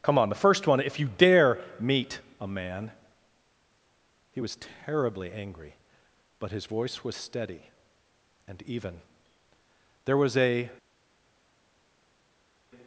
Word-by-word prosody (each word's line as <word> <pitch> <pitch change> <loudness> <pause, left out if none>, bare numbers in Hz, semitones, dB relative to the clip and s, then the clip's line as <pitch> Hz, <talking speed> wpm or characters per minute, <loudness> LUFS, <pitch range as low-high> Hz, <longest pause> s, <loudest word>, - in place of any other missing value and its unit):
Come 145 -2 +3
on, 110 -5 +5
the 105 - -3
first 200 - +4
one, 140 -4 +5
if 140 +1 -3
you 145 -2 -1
dare 180 -9 +8 0.2
meet 130 +3 -1 0.2
a 100 - -9
man!" 95 +2 -8 1.4
He - - -8
was - - -7 0.3
terribly 115 -12 -3
angry, 90 -8 -13 0.6
but - - -9
his 105 -3 -7
voice 115 +2 -5
was - - -7
steady - - -9 0.8
and 100 -2 -17
even. 95 -9 -10 1.0
There 135 +1 +2
was 135 -2 +2
a 120 -1 +2
120 Hz, 115 wpm, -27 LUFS, 100-135 Hz, 1.4 s, dare